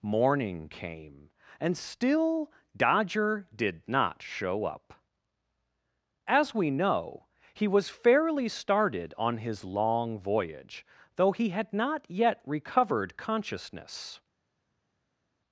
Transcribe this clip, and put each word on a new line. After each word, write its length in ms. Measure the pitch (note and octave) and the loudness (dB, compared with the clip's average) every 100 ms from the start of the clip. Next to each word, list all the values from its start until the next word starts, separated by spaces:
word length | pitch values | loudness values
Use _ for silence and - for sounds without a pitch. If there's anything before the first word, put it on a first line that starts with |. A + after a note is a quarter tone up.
Morning 680 | G#2 G#2+ B2+ C#3+ A2 E2+ D#2 | 0 2 4 2 0 -6 -10
came, 600 | - F2 D#2+ D2+ C#2+ D2 _ - - | -12 -12 -12 -16 -20 -20 _ -20 -6
and 180 | D#3+ F3 | -4 -4
still 760 | - - B3 D#4 D#4+ D#4+ D4 _ _ - | -8 -2 0 2 2 0 -4 _ _ 0
Dodger 720 | B2 F#3 G3 G#3+ G#3+ G#3+ F#3+ | 2 4 2 -2 -2 -2 -8
did 300 | A2 G#2 D#2+ | -2 -2 -2
not 380 | - C3 G2 - | -2 2 2 -2
show 400 | - - F#2 G2+ | -12 -6 -2 -2
up. 300 | F#2 D2+ _ - _ _ _ _ _ _ _ _ _ _ _ _ | -4 -6 _ -20 _ _ _ _ _ _ _ _ _ _ _ _
As 300 | - C4 D4+ | 2 2 4
we 160 | A3+ D#3+ | 2 2
know, 560 | C3+ F#3+ G#2 E2 - _ _ _ | 2 2 0 -2 -14 _ _ _
he 140 | - G#3+ | -2 4
was 220 | G3+ - | 4 2
fairly 580 | - A#3+ C4+ D#4+ D4 A#3 | 2 6 6 4 0 -2
started 680 | - - G3+ G#3 F#2+ E2 - | -4 0 2 2 0 -8 -2
on 220 | A2+ A#2 | 0 0
his 260 | A#2 G#2 | -4 -6
long 520 | F#2 G2+ A2 A#2 A#2 A2 | -4 0 2 2 -2 -4
voyage, 680 | F#2+ G#2+ F2 D2+ - - _ - - - | 0 0 0 -8 -16 -20 _ -20 -16 2
though 160 | F#3+ | 2
he 180 | F#3 A#3 | 2 -2
had 240 | F3+ - | -2 -4
not 320 | G3+ B3+ D#4 - | -2 -2 -4 -6
yet 340 | F3+ A#3 - - | 2 2 2 -6
recovered 720 | D3+ - - A3+ A#2+ F#2+ - | -6 0 2 2 0 -2 -6
consciousness. 1040 | - A3 G3+ F#2+ - F2 - - - - _ _ _ _ _ _ _ _ _ _ _ _ _ | -4 -4 -4 -10 -10 -14 -14 -14 -14 -18 _ _ _ _ _ _ _ _ _ _ _ _ _